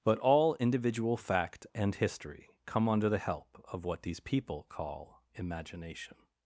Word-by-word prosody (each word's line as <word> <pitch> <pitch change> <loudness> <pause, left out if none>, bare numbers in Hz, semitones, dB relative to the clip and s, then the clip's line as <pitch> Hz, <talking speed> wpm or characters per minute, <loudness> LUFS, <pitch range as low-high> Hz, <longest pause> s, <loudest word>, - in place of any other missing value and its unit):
But 110 0 +5
all 150 +5 +7
individual 120 -2 +2
fact 110 -3 -1
and 100 -1 +1
history - - -4
come 110 0 +2
under 110 -1 +4
the 105 -1 +2
help - - -6
of 90 -1 -7
what 90 -1 -3
these 85 -1 -6
people 135 - -3
call - - -10
Imagination. 85 -1 -9
110 Hz, 150 wpm, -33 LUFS, 90-120 Hz, -, all